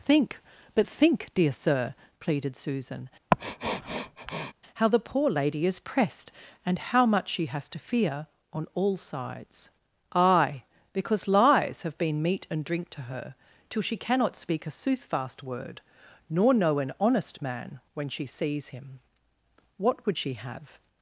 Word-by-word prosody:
"Think, 285 -4 +4 0.3
but 215 - +4
think, 305 -3 +4
dear 170 -6 +5
sir," 135 -2 0 0.3
pleaded 140 -4 -2
Susan, 130 - -6 1.7
"how 225 0 +4
the 240 - +5
poor 275 +6 +1
lady 150 +3 0
is 185 0 +2
pressed, - - -1 0.3
and 180 0 +1
how 250 +6 +4
much 200 -4 +3
she 170 -3 -1
has 145 -2 -6
to 165 - -9
fear 160 - -1 0.2
on 155 0 -5
all 195 +1 +1
sides." - - -9 0.5
"Ay, 175 -7 +5 0.3
because 200 +1 0
lies 235 +8 +6
have 160 -2 -6
been 155 -3 0
meat 180 +3 0
and 155 -2 -3
drink 170 +2 -3
to 140 - -9
her, 130 +1 -9 0.3
till 220 -2 -2
she 225 - -2
cannot 250 +1 +1
speak 165 -2 -3
a 155 - -6
soothfast 245 - -3
word 130 0 -9 0.5
nor 215 +11 +6
know 160 -9 +4
an 135 -1 -2
honest 210 - +1
man 125 0 -7
when 145 -2 -5
she 150 +3 -5
sees 145 +2 -4
him." 130 0 -15 0.8
"What 235 +3 0
would 200 -6 +1
she 140 -3 -2
have?" 125 +5 -12
165 Hz, 150 wpm, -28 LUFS, 140-210 Hz, 1.7 s, lies